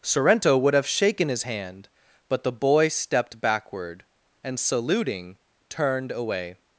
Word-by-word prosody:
Sorrento 155 Hz, -, +4 dB
would 140 Hz, +2 st, +3 dB
have 140 Hz, -1 st, +3 dB
shaken 200 Hz, -1 st, +2 dB
his 125 Hz, -3 st, -2 dB
hand, 100 Hz, -5 st, -9 dB, 0.4 s
but -, -, -3 dB
the 130 Hz, -, -1 dB
boy 140 Hz, +6 st, +3 dB
stepped 120 Hz, -6 st, -2 dB
backward 90 Hz, -6 st, -4 dB, 0.4 s
and 130 Hz, -1 st, -7 dB
saluting 115 Hz, -, -2 dB, 0.3 s
turned 130 Hz, -4 st, -2 dB
away. 90 Hz, -6 st, -6 dB
130 Hz, 135 wpm, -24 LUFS, 105-140 Hz, 0.4 s, Sorrento